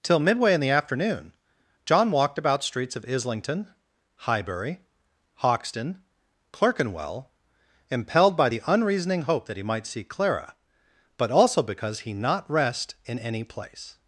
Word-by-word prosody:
Till 170 Hz, -2 st, +5 dB
midway 210 Hz, +6 st, +5 dB
in 170 Hz, -, +2 dB
the 135 Hz, -, +1 dB
afternoon 150 Hz, +8 st, 0 dB, 0.5 s
John 220 Hz, 0 st, +5 dB
walked 140 Hz, +1 st, +2 dB
about 140 Hz, -4 st, +1 dB
streets 130 Hz, -2 st, -3 dB
of 120 Hz, -3 st, -9 dB
Islington, 125 Hz, -, -3 dB, 0.5 s
Highbury, -, -, -3 dB, 0.6 s
Hoxton, 170 Hz, +12 st, -1 dB, 0.5 s
Clerkenwell, -, -, -1 dB, 0.6 s
impelled 165 Hz, -, +4 dB
by 155 Hz, -5 st, +5 dB
the 115 Hz, -2 st, -2 dB
unreasoning 190 Hz, -3 st, +2 dB
hope 165 Hz, +1 st, -1 dB
that 110 Hz, -, -8 dB
he 95 Hz, -, -8 dB
might 110 Hz, +1 st, -3 dB
see 115 Hz, -1 st, -8 dB
Clara, -, -, -2 dB, 0.6 s
but -, -, 0 dB
also -, -, +6 dB
because 110 Hz, 0 st, -6 dB
he 110 Hz, -, -9 dB
not 100 Hz, +7 st, -1 dB
rest 140 Hz, -6 st, 0 dB
in 125 Hz, -1 st, -6 dB
any 115 Hz, -1 st, -5 dB
place. -, -, -13 dB
140 Hz, 140 wpm, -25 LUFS, 115-175 Hz, 0.6 s, also